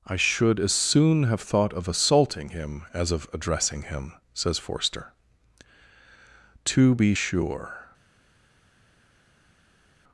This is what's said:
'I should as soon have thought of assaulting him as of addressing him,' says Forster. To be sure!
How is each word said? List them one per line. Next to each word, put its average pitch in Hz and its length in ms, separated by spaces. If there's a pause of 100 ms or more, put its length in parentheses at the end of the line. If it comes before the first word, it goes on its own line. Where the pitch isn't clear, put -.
'I - 80
should 113 440
as 98 140
soon 156 500
have 113 180
thought 104 320
of 90 140
assaulting 123 640
him 76 420
as 87 200
of 78 220
addressing 78 500
him,' 69 300 (200)
says - 240
Forster. - 560 (1500)
To 131 300
be 104 220
sure! - 760 (2250)